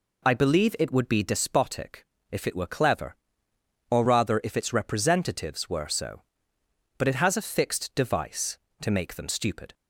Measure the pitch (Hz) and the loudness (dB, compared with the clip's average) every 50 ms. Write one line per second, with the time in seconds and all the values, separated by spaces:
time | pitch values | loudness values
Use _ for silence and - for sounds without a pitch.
0 | _ _ _ _ _ 131 127 117 143 135 147 185 214 226 - - 160 - 127 131 | _ _ _ _ _ 2 4 4 4 4 4 4 4 2 2 0 -2 2 2 0
1 | 120 _ 117 104 98 - 107 - - - - 147 123 - - - - - - - | 2 _ 0 0 2 0 -2 -2 -2 0 0 0 0 0 -6 -12 -12 -14 -16 -20
2 | _ _ _ _ _ _ - 101 - - - 90 87 - - - 151 147 117 - | _ _ _ _ _ _ -10 -6 -6 -4 -4 -4 -6 -6 -2 0 2 2 2 0
3 | 71 62 - _ _ _ _ _ _ _ _ _ _ _ _ _ _ _ 120 120 | -4 -14 -14 _ _ _ _ _ _ _ _ _ _ _ _ _ _ _ 2 2
4 | 117 123 123 120 117 104 110 110 - 113 - 120 - - - 110 101 - - 107 | 4 6 4 4 4 2 0 0 0 -2 -4 -4 -4 0 -2 -2 -2 0 -4 0
5 | 101 156 175 185 170 - 101 - - 78 71 - - - 92 78 73 73 - - | 2 2 2 2 0 -4 -6 -6 -8 -8 -8 -8 -6 -4 -4 -6 -4 -4 -4 -6
6 | 78 55 52 - _ _ _ _ _ _ _ _ _ _ _ _ _ _ _ _ | -4 -6 -10 -14 _ _ _ _ _ _ _ _ _ _ _ _ _ _ _ _
7 | 120 135 131 127 170 190 185 226 - - - - 147 - - - - - _ - | 0 0 2 2 2 2 2 0 -6 -2 0 -2 0 0 -2 -6 -6 -4 _ -2
8 | 131 - - 85 73 - - - - - - _ _ _ _ _ - 110 104 95 | 0 0 0 -2 -2 -6 -6 -6 -6 -6 -8 _ _ _ _ _ -2 0 0 0
9 | 85 - - - 69 - - - - 107 87 - - - - _ _ | -2 -4 -10 -10 -8 -8 -6 -4 -4 -4 -4 -6 -16 -20 -20 _ _